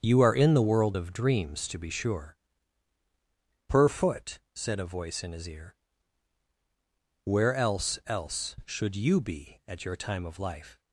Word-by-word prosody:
You 120 +3 +6
are 115 -3 +8
in 150 +5 +6
the 115 -6 +5
world 110 -2 +3
of 90 -1 -5
dreams, 95 - -1
to 90 - -8
be 85 -1 -10
sure 90 -4 -4 1.3
per 140 +2 +7
foot 185 +3 -2 0.2
said 105 -3 -4
a 95 - -4
voice 90 0 -7
in 85 - -10
his 85 +1 -11
ear." 80 +4 -16 1.5
Where 105 +5 +3
else 110 -9 0
else - - -4
should 105 -2 -4
you 165 - +3
be 80 - -10
at 90 0 -10
your 90 -1 -6
time 95 -4 -5
of 85 +2 -12
life 85 -5 -9
95 Hz, 160 wpm, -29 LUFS, 85-115 Hz, 1.5 s, are